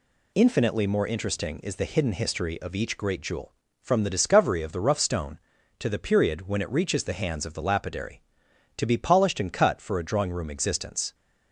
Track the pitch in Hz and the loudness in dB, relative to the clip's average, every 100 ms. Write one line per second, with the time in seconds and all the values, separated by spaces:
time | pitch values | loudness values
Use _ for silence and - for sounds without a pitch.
0 | _ _ _ 180 240 156 117 110 101 104 | _ _ _ 4 6 6 2 2 0 0
1 | 101 113 101 - 82 76 - - 98 - | 0 -2 -4 -4 -6 -6 -8 -6 0 2
2 | 139 87 113 - 85 82 90 98 113 - | 2 0 -4 -2 -4 -4 -6 -4 -4 -4
3 | 101 90 - 80 - _ _ _ - 117 | -4 -4 -4 -8 -8 _ _ _ 0 0
4 | 101 90 - 202 165 87 78 87 110 147 | 2 -2 6 6 6 -2 -2 -2 0 0
5 | - 107 73 73 _ _ _ _ 120 101 | 0 -2 -4 -12 _ _ _ _ -4 -4
6 | - 208 104 78 92 101 87 135 190 - | 2 4 4 0 -4 -2 0 -2 0 -2
7 | - 87 92 78 76 78 82 98 90 73 | -4 -4 -4 -4 -6 -4 0 0 -2 -8
8 | 55 - _ _ _ _ _ - 113 120 | -10 -14 _ _ _ _ _ -6 0 0
9 | - 185 196 - 92 - 135 - - 95 | 4 4 4 0 -6 2 2 2 -4 -4
10 | 82 107 95 87 80 71 101 - - - | 0 -2 0 -4 -6 -4 -2 -2 -6 -8
11 | - _ _ _ _ | -8 _ _ _ _